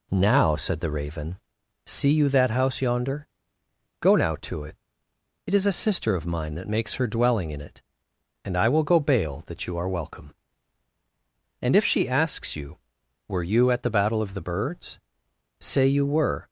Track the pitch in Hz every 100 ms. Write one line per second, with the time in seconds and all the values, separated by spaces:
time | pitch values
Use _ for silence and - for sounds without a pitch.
0 | _ 95 98 135 90 76 - 78 80 73
1 | 73 78 78 90 _ _ _ _ - -
2 | 139 151 143 131 127 113 131 - 123 123
3 | 123 143 - _ _ _ _ _ _ _
4 | 185 202 87 78 - 85 71 - _ _
5 | _ _ _ _ - 196 196 190 220 190
6 | - 90 85 85 78 76 104 107 113 -
7 | 123 117 123 113 82 73 71 - _ _
8 | _ _ _ _ 98 90 107 151 151 175
9 | 147 123 80 73 - 85 - 85 90 92
10 | 73 - 73 _ _ _ _ _ _ _
11 | _ _ _ _ _ _ 127 175 - 214
12 | 151 131 160 - - 78 71 85 _ _
13 | _ _ - 95 87 110 127 120 117 104
14 | 104 110 101 98 85 87 127 175 - -
15 | _ _ _ _ _ _ - 139 135 139
16 | 139 151 120 73 -